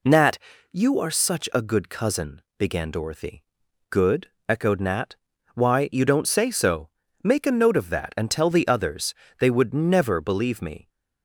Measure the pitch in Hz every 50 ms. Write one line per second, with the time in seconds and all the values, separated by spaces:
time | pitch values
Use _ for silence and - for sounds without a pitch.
0 | _ 131 156 156 151 135 - - - - - - _ _ - 180 220 262 277 -
1 | - 160 - - - - 175 156 - - - 127 113 104 113 104 85 _ - -
2 | 113 107 98 - 80 73 69 - _ _ _ _ 104 90 - 87 80 80 78 87
3 | 78 80 78 - - 76 - - _ _ _ _ _ _ _ _ _ _ - 101
4 | 92 92 117 170 - _ _ _ _ - 113 - - 107 101 95 98 92 92 110
5 | 135 _ - _ _ _ _ _ _ _ _ 120 123 123 123 135 143 - - 131
6 | 131 131 139 151 - - - 208 220 262 220 - - 95 85 78 73 _ _ _
7 | _ _ _ _ - 190 269 294 - 294 247 233 233 233 208 151 92 85 87 76
8 | - - - - 110 110 - 151 156 175 165 175 - - 127 113 95 78 73 92
9 | - - - _ - - _ _ 127 131 120 120 131 104 127 147 160 170 185 185
10 | 147 120 92 82 76 101 95 98 117 123 113 - 90 78 73 - - _ _ _
11 | _ _ _ _